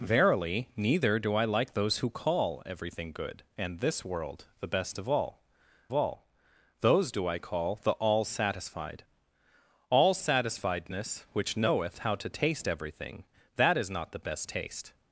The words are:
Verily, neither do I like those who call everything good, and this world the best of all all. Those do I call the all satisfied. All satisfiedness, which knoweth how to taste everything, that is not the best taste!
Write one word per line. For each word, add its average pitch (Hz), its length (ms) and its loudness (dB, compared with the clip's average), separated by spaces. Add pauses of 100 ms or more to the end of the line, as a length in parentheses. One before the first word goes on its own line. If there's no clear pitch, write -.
Verily, 110 720 2
neither 110 440 2
do 107 160 0
I 113 100 4
like 110 300 0
those 104 240 0
who 123 100 0
call 117 560 -2
everything 85 460 -8
good, - 320 -8 (120)
and 90 260 -4
this 147 220 -2
world 82 440 -6 (120)
the 95 80 -6
best 92 300 -2
of 98 100 -6
all 123 360 -2 (480)
all. 127 360 -2 (540)
Those 139 280 4
do 95 160 0
I 85 120 0
call 87 440 -2
the 107 100 4
all 110 300 4
satisfied. 90 840 -4 (840)
All 156 220 8
satisfiedness, 104 1120 -2 (100)
which - 220 0
knoweth 110 420 0
how 107 180 0
to - 120 -6
taste - 380 -2
everything, 78 560 -6 (320)
that 160 240 4
is 98 120 -2
not 87 200 -4
the - 80 -10
best - 300 -6
taste! - 440 -8 (180)